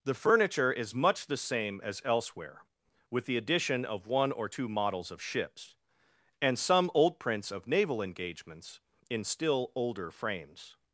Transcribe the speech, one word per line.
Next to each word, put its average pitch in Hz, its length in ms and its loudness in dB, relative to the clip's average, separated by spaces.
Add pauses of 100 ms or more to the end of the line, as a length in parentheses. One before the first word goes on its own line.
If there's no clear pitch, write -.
The 135 120 0
furniture 156 580 4
is 110 220 -4
much 165 320 2
the 139 100 -2
same 104 460 -2
as 104 200 -6
elsewhere, 113 600 -2 (480)
with 120 160 -2
the 127 100 0
addition 127 480 0
of 104 220 -6
one 135 240 2
or 110 180 -4
two 120 220 -6
models 101 420 0
of 85 100 -12
ships, - 540 -6 (640)
and 131 160 4
some 180 360 4
old 160 260 6
prints 107 320 -4
of 98 160 -8
naval 147 340 2
engagements 87 800 -8 (300)
in 110 160 -2
still 139 500 0
older 107 340 -2
frames. 85 680 -8 (160)